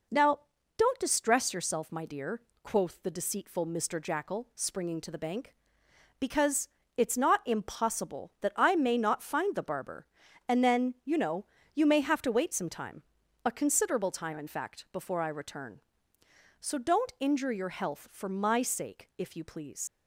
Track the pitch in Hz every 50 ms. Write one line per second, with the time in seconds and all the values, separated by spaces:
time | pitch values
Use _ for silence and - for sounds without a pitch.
0 | _ _ - 285 294 294 285 - _ _ _ _ _ _ _ - 440 508 277 -
1 | 277 254 - - - 220 226 262 - - - 180 - - 175 160 156 - 165 160
2 | 165 - 147 143 135 160 220 233 _ _ _ _ _ - - 208 185 165 - _
3 | _ 190 156 185 - - - 202 - - - 180 170 160 170 165 160 - - 160
4 | 156 - 165 151 147 - 180 220 247 _ _ - - - - 196 175 170 165 160
5 | - - 160 170 160 160 175 233 277 - _ _ _ _ _ _ _ _ _ _
6 | _ _ _ _ 269 247 - 302 294 294 285 - - _ _ _ _ _ _ -
7 | 220 - - 247 262 311 381 415 - - 226 220 - - - - 226 226 - -
8 | 185 156 147 135 - 175 _ _ - 202 - - 247 320 381 339 269 240 240 240
9 | 220 208 - - - - - 294 359 403 330 185 147 - 147 139 127 - 82 -
10 | - _ _ _ _ _ - - _ - 247 247 254 247 240 247 247 254 247 _
11 | _ 269 320 320 214 151 160 185 - _ _ _ _ _ _ 285 320 294 302 302
12 | 269 277 320 - - 277 202 233 311 - - - 185 160 - - 143 98 - -
13 | _ _ _ _ _ _ _ _ _ 233 - - 294 294 - - 440 - 320 226
14 | 196 185 - - 175 160 156 151 147 156 - 151 127 - - - - _ - 185
15 | - - 185 170 165 156 151 151 139 - - 147 135 117 95 - _ _ _ _
16 | _ _ _ _ _ _ _ _ _ _ _ _ - - - 285 240 330 339 403
17 | 508 494 - _ 269 277 294 254 262 269 233 190 185 180 - - 202 160 147 -
18 | - - - - - 190 190 196 202 214 226 240 254 - - - 156 113 - -
19 | - _ _ - 185 - - 165 - - - 170 151 135 - - - - _ _
20 | _